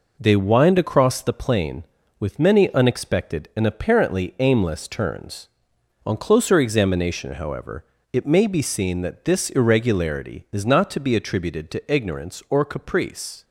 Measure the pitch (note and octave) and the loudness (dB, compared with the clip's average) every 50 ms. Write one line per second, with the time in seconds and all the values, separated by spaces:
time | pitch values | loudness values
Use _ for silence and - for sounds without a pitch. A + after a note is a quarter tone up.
0 | _ _ _ _ G#2+ A2 G#2 G2+ F#2+ G2 A2 B2 D3 F3+ F#3+ F3 D#3+ - - D3 | _ _ _ _ 2 4 4 4 4 4 4 6 6 6 4 2 0 2 2 4
1 | C3 B2+ - - - - - - - - B2 G2+ D#2+ C#2+ B1+ C#2 - _ _ _ | 4 4 2 -2 -4 -6 -6 -4 -2 -2 0 0 0 -4 -6 -10 -14 _ _ _
2 | _ _ _ _ G#2+ G2 _ - D3 F#3 A3 G#3 F#3 - - C#3 B2+ B2 A#2+ - | _ _ _ _ -6 -6 _ 2 2 4 6 6 4 4 4 4 2 2 2 -2
3 | - _ - F#2 - _ - D#2 D#2+ - _ G#2+ A2 G#2+ - _ - - A#3 A3+ | -4 _ -2 -2 -2 _ -8 -8 -8 -8 _ -2 -2 -2 -2 _ 0 2 4 4
4 | F#3 - F2 F#2+ F#2 - _ - C3 C3+ C3 A#2 F#2 E2 D2+ - - - - - | 2 2 0 -4 -4 -4 _ 0 2 2 4 2 2 0 -2 -6 -10 -12 -6 -4
5 | A2 D#2+ G#1+ G1+ G1+ - - - - _ _ _ _ _ _ _ _ _ _ _ | -4 -4 -4 -8 -14 -16 -18 -18 -20 _ _ _ _ _ _ _ _ _ _ _
6 | _ - A2 - - - G#3 B3 A3+ - G3+ E3 C3+ A2 G#2+ A2+ G2+ F#2+ F#2 F2 | _ -6 -6 -6 2 2 2 2 4 4 2 2 2 2 2 2 2 2 2 0
7 | F2 F2 E2+ - - C2+ C2+ C#2 D#2+ D2+ C#2 B1 A#1+ A1 A1 C#2 _ _ _ _ | -2 -4 -4 -6 -10 -12 -10 -10 -8 -8 -8 -10 -10 -12 -14 -14 _ _ _ _
8 | _ _ - B2+ - C#3 D3+ F#3 A3+ G#3+ F#3+ D#3 B2 - - - G2 F#2 F2+ F2+ | _ _ -6 -4 0 2 2 2 2 2 0 -4 -4 -4 -4 -4 -2 -2 -2 -4
9 | F2+ E2+ - _ _ D#3 F3+ F#3+ - - - C#3 A#2+ A2+ A2 A2+ A#2 A#2+ G#2 F2+ | -4 -6 -8 _ _ -2 -2 -2 -2 -4 -2 0 4 4 4 4 2 0 0 0
10 | E2+ D#2 D2+ C#2 B1+ A#1 A#1 - - _ - G#2 G2 A#2 C3+ E3 G3+ - - - | -2 -2 -4 -6 -8 -12 -14 -16 -16 _ -8 -4 0 2 2 2 2 0 -4 -6
11 | C#3 C3+ A#2 G#2 - - - F#2+ E2 E2+ D2+ D#2+ D#2 - - A2 _ - C#3+ D3 | -2 0 0 0 -2 -2 -4 -4 -4 -4 -6 -8 -10 -8 -10 -10 _ -2 -2 -2
12 | A2+ F#2 D#2 C#2 C#2+ F2+ - - _ _ C#3 C#3+ D3 - - - _ - - F#3 | -2 -4 -6 -6 -8 -12 -14 -16 _ _ 0 0 0 -2 -6 -12 _ -4 -4 -4
13 | A2 - - - - - - - _ _ | -4 -4 -8 -12 -14 -14 -14 -18 _ _